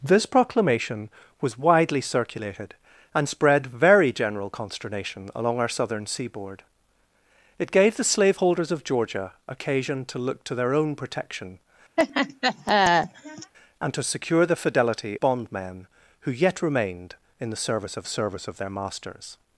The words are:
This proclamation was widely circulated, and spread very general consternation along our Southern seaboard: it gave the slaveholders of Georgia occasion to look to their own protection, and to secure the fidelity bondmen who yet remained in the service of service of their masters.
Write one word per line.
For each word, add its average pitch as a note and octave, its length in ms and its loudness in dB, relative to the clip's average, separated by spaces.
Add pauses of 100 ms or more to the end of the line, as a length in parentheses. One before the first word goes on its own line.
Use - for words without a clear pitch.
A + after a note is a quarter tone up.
This A#3 220 4
proclamation C3 840 2 (320)
was A#2+ 180 -4
widely D#3+ 420 4
circulated, A2 720 -4 (400)
and D3+ 160 0
spread C#3+ 380 4
very D3+ 440 6
general G#2 380 -2
consternation G2+ 840 -10
along A#2+ 240 -2
our A#2+ 100 0
Southern G#2+ 380 -4
seaboard: G2+ 560 -10 (960)
it F3 100 -4
gave G3+ 280 4
the - 140 0
slaveholders F3+ 600 2
of D#3+ 120 -4
Georgia G#2+ 500 -2 (140)
occasion C3+ 580 -4
to - 120 -10
look B2+ 280 -6
to C3+ 100 -6
their B2 180 0
own D3+ 220 0
protection, - 640 -10 (2250)
and C#3+ 100 -2
to - 80 -4
secure E3 460 2
the E3+ 80 2
fidelity A#2 640 0
bondmen G2+ 760 -2 (320)
who - 100 -6
yet D#3 320 0
remained G2+ 540 -2 (240)
in A#2+ 100 -6
the G#2+ 60 -6
service G#2 400 -4
of F#2 100 -10
service G2+ 420 -4
of G2+ 100 -12
their G2 140 -8
masters. - 680 -10 (200)